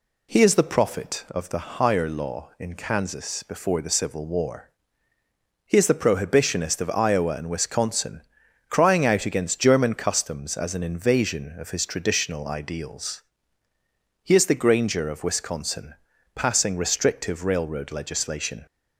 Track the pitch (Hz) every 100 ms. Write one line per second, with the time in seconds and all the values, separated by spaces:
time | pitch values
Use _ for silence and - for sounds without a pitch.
0 | _ _ _ 220 214 190 156 - 107 -
1 | - - - - - 87 - - 123 98
2 | 80 76 71 60 - _ 90 87 - 107
3 | 92 69 - - - 95 - 85 78 -
4 | 85 78 78 87 73 57 - _ _ _
5 | _ _ _ _ _ _ _ 208 - -
6 | 117 92 95 139 - 92 80 - 87 -
7 | 110 98 85 69 82 85 - - 113 -
8 | - - _ _ _ _ _ - 175 185
9 | 131 101 104 95 87 - 127 131 120 110
10 | - - - 73 73 - 87 90 85 85
11 | 120 127 107 80 69 82 - 90 - 92
12 | 101 104 - 78 71 76 73 82 71 -
13 | - - _ _ _ _ _ _ _ _
14 | _ _ - 185 - 143 120 117 113 90
15 | 76 76 87 - - 82 73 - 71 -
16 | _ _ _ - 131 - 104 90 87 -
17 | 135 - - 82 92 92 78 76 71 76
18 | 73 80 - 76 - 57 - _ _